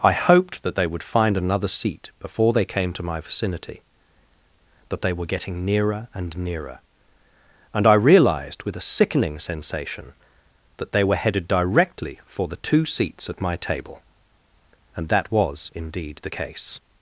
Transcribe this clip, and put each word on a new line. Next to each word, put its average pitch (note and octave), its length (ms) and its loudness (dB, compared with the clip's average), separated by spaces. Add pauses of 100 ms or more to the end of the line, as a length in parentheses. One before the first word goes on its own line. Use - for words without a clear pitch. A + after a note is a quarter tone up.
I F#2+ 100 4
hoped - 500 4
that F2+ 120 -2
they F2+ 120 0
would E2 160 -6
find A2 340 2
another F#2 300 0
seat - 420 -2 (100)
before A2+ 340 0
they A2 120 2
came F#2 280 -2
to F2 100 -8
my E2 180 -6
vicinity, - 640 -6 (1040)
that F2+ 120 -4
they F#2 120 0
were F2 140 -4
getting F2+ 360 -4
nearer G#2 500 0
and F2 240 -6
nearer, D#2+ 420 -6 (920)
and G#2 120 2
I G#2+ 80 10
realized G#2+ 720 4
with G2 120 -6
a G#2+ 60 -6
sickening F2+ 580 0
sensation - 760 -8 (640)
that - 160 -8
they G2+ 100 4
were F#2+ 120 4
headed F#2+ 320 0
directly F#2 760 0
for F2+ 220 -4
the D#2 80 -6
two D#3+ 300 0
seats - 440 -4
at - 120 -8
my F2 160 -2
table, - 440 -6 (960)
and E2 140 -6
that G2+ 220 0
was E2+ 440 0
indeed D#2+ 460 -8
the E2 80 -8
case. - 520 -6 (220)